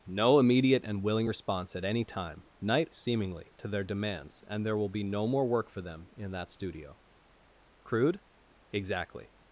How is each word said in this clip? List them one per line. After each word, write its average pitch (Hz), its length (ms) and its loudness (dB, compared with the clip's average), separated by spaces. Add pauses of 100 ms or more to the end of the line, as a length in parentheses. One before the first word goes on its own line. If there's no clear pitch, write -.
No 110 320 6
immediate 127 440 6
and 101 200 -4
willing 107 240 2
response 95 500 -4
at 90 80 -4
any 113 200 0
time, 90 400 -8 (160)
night 123 320 0
seemingly, 95 640 -4
to 104 100 -10
their 101 160 -2
demands 101 640 -6
and 107 160 -4
there 110 120 0
will 104 120 0
be 104 140 -4
no 101 240 -2
more 131 200 0
work 117 220 0
for - 120 -10
them 85 360 -12
in 101 140 -8
that 90 200 -6
studio. 76 460 -10 (880)
Crude? 143 360 0 (520)
Exactly. 92 600 -6 (180)